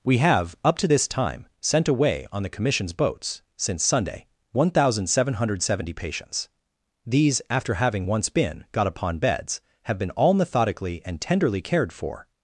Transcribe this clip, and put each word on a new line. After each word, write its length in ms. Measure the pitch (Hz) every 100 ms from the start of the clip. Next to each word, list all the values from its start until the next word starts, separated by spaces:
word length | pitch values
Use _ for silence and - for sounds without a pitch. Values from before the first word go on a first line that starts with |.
We 140 | 127 123
have, 380 | 165 110 85 -
up 160 | 151 165
to 100 |
this 220 | 180 147 -
time, 400 | - 107 62 - _
sent 300 | - 151 160
away 380 | 123 143 73 -
on 120 | 101
the 80 | 98
Commission's 420 | - 120 - 90
boats, 480 | 87 135 - - - _ -
since 260 | - 85
Sunday, 440 | - 139 85 - _ _ _
one 180 | 120 170
thousand 400 | 170 139 107 98
seven 260 | - 127
hundred 280 | 104 113 98
seventy 320 | - 95 85
patients. 540 | 82 82 - - - - _ _ _ _ _ -
These, 340 | 131 151 127 -
after 260 | 127 -
having 320 | 92 123 101
once 240 | 92 110 -
been 360 | - 107 - -
got 160 | 113 98
upon 320 | - 90 82
beds, 400 | 131 85 - - _ _
have 160 | - 98
been 120 | 92
all 240 | - 151
methodically 680 | 196 165 127 110 90 92 85
and 160 | - 82
tenderly 400 | - 185 151 98
cared 320 | - 170 98
for. 340 | - 76 - - _